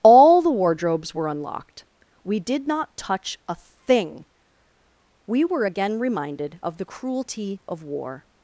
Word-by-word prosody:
All 275 +10 +11
the 340 -1 +3
wardrobes 165 - 0
were 160 -1 -3
unlocked. 150 -1 -9 0.4
We 210 +3 -2
did 270 +5 -4
not 310 0 -3
touch 190 0 -4
a 175 - -5
thing. 185 +3 -1 1.0
We 255 +9 +2
were 340 - -1
again 200 +3 -2
reminded 150 - -4
of 170 0 -6
the 190 - -7
cruelty 235 -7 -7
of 170 -3 -9
war. 145 -1 -9
195 Hz, 140 wpm, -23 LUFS, 165-255 Hz, 1.0 s, All